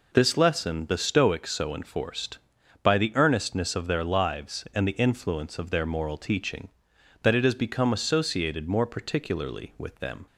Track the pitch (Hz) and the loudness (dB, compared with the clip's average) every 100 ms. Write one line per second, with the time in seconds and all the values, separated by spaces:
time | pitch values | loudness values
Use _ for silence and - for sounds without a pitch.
0 | _ - 127 - 165 151 87 82 80 90 | _ 4 4 4 4 4 -4 -4 -2 -2
1 | - 147 123 82 - - 76 76 - - | 2 4 4 2 -4 -6 -4 -6 -6 -6
2 | - - - - _ _ _ _ 101 101 | -6 -8 -10 -14 _ _ _ _ 4 4
3 | 110 123 156 113 - 95 87 95 85 82 | 4 4 4 4 0 -2 -2 -4 -2 -2
4 | 85 95 90 73 73 - - 104 98 98 | 2 2 2 -2 -10 -12 -6 -2 0 2
5 | 123 120 - 80 76 - 85 87 80 80 | 0 0 -4 -4 -6 -8 -4 -2 0 -2
6 | 78 76 - 98 - - - _ _ _ | -4 -6 -2 -2 -2 -10 -14 _ _ _
7 | _ _ 113 120 127 120 117 - 123 117 | _ _ 2 4 2 2 -4 0 0 0
8 | - 160 156 92 80 78 80 104 117 - | 0 0 0 -2 -2 -4 -2 0 0 -4
9 | - 156 - 85 67 53 - - - _ | -4 -6 -2 -4 -4 -8 -12 -10 -12 _
10 | 65 53 - | -10 -8 -16